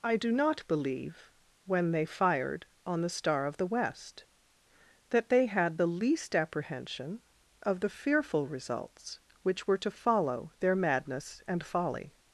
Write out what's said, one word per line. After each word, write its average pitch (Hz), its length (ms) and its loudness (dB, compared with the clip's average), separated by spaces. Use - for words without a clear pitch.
I 226 140 2
do 233 140 0
not 294 360 2
believe 139 640 -2
when 180 240 2
they 160 140 2
fired 156 600 0
on 175 140 -2
the 170 80 0
'Star 147 360 0
of 143 120 -4
the 185 100 0
West' - 560 -4
that 226 180 2
they 254 160 6
had 175 320 2
the 170 120 2
least 226 460 0
apprehension 151 880 -4
of 185 180 0
the 208 80 0
fearful 285 580 0
results - 720 -8
which 185 240 0
were 190 120 4
to 202 120 -2
follow 160 600 0
their 185 140 4
madness 139 760 -2
and 175 160 -2
folly." 170 480 -4